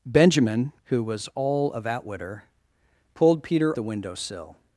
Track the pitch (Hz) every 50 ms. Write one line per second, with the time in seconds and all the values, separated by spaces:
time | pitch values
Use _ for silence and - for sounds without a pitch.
0 | _ 123 117 147 165 180 151 151 123 107 110 113 127 143 _ _ _ _ 131 120
1 | 113 110 110 107 - - _ 135 135 139 143 143 143 143 - 117 104 113 117 123
2 | - 107 101 87 85 90 104 104 _ _ _ _ _ _ _ _ _ _ _ _
3 | _ _ _ - 165 165 165 156 - - 175 156 156 156 156 123 110 110 107 104
4 | 98 92 90 - - - 101 87 80 80 78 _ _ _ _